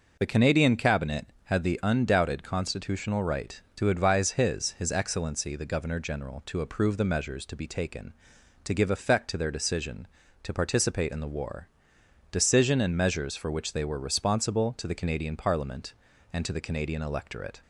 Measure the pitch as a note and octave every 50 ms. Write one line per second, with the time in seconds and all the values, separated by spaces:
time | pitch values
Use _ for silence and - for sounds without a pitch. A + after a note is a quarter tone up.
0 | _ _ _ _ G2+ - - A2 A#2 C#3 D3 D#3 D3+ C3 A#2 G#2+ - B2 A2 E2+
1 | D#2+ D2+ D2+ D2 - - - _ _ - F#2+ F#2 E2 F2+ E2 - - G2+ A#2 C3
2 | B2 G#2+ G2+ F#2 E2+ E2 D2+ - - - F#2+ F#2 F#2 - - G2 - - G2 F#2
3 | - G#2 G#2 G#2 F#2+ E2+ D2 C2+ A#1 - - - _ _ _ - G2+ G#2 F#2+ F2
4 | F#2 F#2+ G2 G2 F#2+ - - - B2+ G2 B1 G#1 - - - - F#2 D#2+ C2+ F#2+
5 | G2 - - F#2+ E2+ D#2 D2+ - - D2 D2 D2 D#2 C#2+ E2+ D#2 D#2 E2 E2+ E2+
6 | D#2+ - D2+ C#2+ C#2 C2 C2 D2 - - - F2 D#2 - - - G#2+ G#2+ G2+ G2
7 | G#2+ F#2+ E2+ D2+ C#2+ - C2 C#2 - - - C#2+ D#2+ - - - E2+ D#2 - A#1+
8 | G#1 - - _ _ - - - - _ _ _ - - G2 F2 G#2 F#2 G2 -
9 | - - B2 G#2+ - - - E2 D#2+ D#2 D2 D2 - - F2+ E2 C#2+ D2 - -
10 | - - _ _ _ _ _ _ - - E2 - F2 - - A#2+ - - - F#2+
11 | E2+ D2 D2+ D#2 D2+ D2 D2 D2 C#2 - - - - _ _ _ _ _ _ _
12 | _ _ _ _ _ _ - - - - - B2+ B2+ B2+ C#3+ C3 A2 F2+ E2+ E2+
13 | F#2 F#2 F2+ E2+ C#2+ C#2+ - - - D#2+ D2+ D#2+ - - - D#2+ D2+ D2 D2+ C#2
14 | C2+ C2 - - - G#2 G#2 A2 - - G2+ A2 A2+ A#2 A#2+ - - E2 E2+ -
15 | - E2+ D#2+ D2+ D#2 D2+ D#2 - - G2+ F2 D#2 C#2+ C2+ B1+ C#2 - - - _
16 | _ _ _ _ _ _ - F2 E2+ - E2+ D#2+ - - E2 D#2 D2+ D2+ D#2+ D#2
17 | D#2 D2+ C#2+ C#2+ - - - A1+ G1+ G1+ - - _